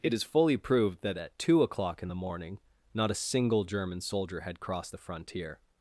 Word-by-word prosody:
It 115 - +3
is 110 - 0
fully 155 -3 +5
proved 105 -11 +2
that 100 -2 -2
at 85 -2 -10
two 165 -2 +6
o'clock 90 -4 0
in 90 - -7
the 90 - -7
morning 90 +1 -7 0.4
not 110 -1 +2
a - - 0
single 115 -2 +2
German 90 -1 -4
soldier 95 -1 -3
had - - -10
crossed - - -6
the - - -12
frontier. - - -9
100 Hz, 205 wpm, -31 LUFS, 90-115 Hz, 0.4 s, two